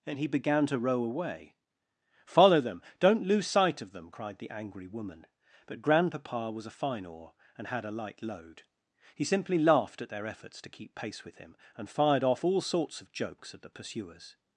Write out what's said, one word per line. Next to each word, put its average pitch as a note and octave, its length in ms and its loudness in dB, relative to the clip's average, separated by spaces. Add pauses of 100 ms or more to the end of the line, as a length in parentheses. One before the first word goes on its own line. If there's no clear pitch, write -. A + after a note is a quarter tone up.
And D3 140 -6
he D3+ 80 -2
began D3 400 2
to C3+ 120 -2
row B2 240 0
away. A#2 520 -6 (680)
"Follow F3 340 8
them! G#2 220 -4 (180)
Don't G3 260 6
lose G3 220 2
sight F#3 340 2
of G2 120 -12
them!" F2 180 -12
cried G#2 300 -10
the A2+ 120 -12
angry G2 360 -10
woman; F#2 400 -12 (400)
but A#2+ 160 -12
grandpapa C#3+ 680 2
was A2 140 -8
a A2+ 60 -12
fine B2 340 -6
oar E2 300 -16 (220)
and A2 100 -12
had A#2 180 -6
a G#2+ 60 -6
light G#2+ 320 -10
load. E2 400 -12 (520)
He D3 100 -4
simply F#3 340 0
laughed D3+ 420 4
at A#2+ 80 -10
their G#2 180 -8
efforts - 360 -12
to - 80 -16
keep - 260 -18
pace - 300 -10
with - 120 -18
him, E2 200 -20 (180)
and A2 140 -12
fired D3 340 2
off B2+ 200 2
all F#3 180 2
sorts - 400 -4
of F#2+ 100 -20
jokes - 420 -10
at - 100 -20
the - 60 -18
pursuers. F2 680 -14 (200)